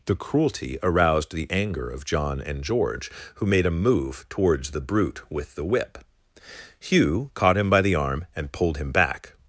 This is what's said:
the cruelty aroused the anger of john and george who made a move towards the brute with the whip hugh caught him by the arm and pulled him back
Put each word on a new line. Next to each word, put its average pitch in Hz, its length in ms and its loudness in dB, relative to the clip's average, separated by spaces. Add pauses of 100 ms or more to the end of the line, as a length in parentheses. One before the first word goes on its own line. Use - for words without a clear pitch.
the 101 100 2
cruelty 123 640 -2
aroused 82 540 2
the 76 160 -6
anger 90 380 -2
of 65 160 -10
john 73 360 -2
and 71 220 -6
george 80 480 -2 (240)
who - 100 -4
made 95 200 4
a 90 60 2
move 82 580 0
towards 78 420 2
the 71 100 -4
brute 90 480 -2
with 73 260 -8
the 76 100 -6
whip - 340 -2 (800)
hugh 131 540 2
caught 92 240 4
him 101 120 2
by 98 120 6
the 95 140 2
arm 71 380 -2
and 76 180 -8
pulled 80 260 0
him 71 140 -4
back 73 400 0 (160)